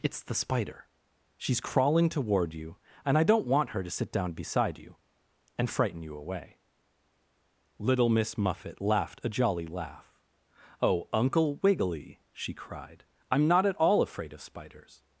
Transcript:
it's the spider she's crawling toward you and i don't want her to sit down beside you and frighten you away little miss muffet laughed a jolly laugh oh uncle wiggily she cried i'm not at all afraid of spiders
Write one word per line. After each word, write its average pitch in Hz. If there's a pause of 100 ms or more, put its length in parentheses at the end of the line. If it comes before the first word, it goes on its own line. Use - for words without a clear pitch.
it's -
the 117
spider - (500)
she's -
crawling 156
toward 101
you 80 (280)
and 139
i 160
don't 208
want 135
her 95
to 87
sit -
down 90
beside 87
you - (600)
and 123
frighten 87
you 80
away 80 (1200)
little 120
miss 110
muffet 92
laughed 101
a 120
jolly 101
laugh 80 (600)
oh 95
uncle 143
wiggily 95 (100)
she -
cried - (240)
i'm 147
not 180
at 196
all 175
afraid 80
of 76
spiders - (160)